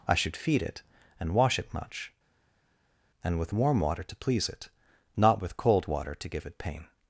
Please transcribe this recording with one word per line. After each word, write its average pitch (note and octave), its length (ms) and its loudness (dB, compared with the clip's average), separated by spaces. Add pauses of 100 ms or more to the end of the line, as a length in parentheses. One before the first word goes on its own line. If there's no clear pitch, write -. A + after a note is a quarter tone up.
I F2+ 80 4
should F2 200 -2
feed D3 260 0
it, - 200 -6 (380)
and E2 140 -2
wash B2 260 4
it - 140 -10
much, - 380 -10 (1120)
and F2 160 0
with E2 160 -2
warm A#2+ 280 2
water D#2 220 0
to - 140 -14
please B2 320 -2
it, - 200 -14 (480)
not G#2+ 240 6
with - 160 -6
cold G#2 300 4
water C#2+ 280 -4
to - 140 -12
give D#2+ 180 -6
it D#2 120 -16
pain.' D2+ 280 -8 (240)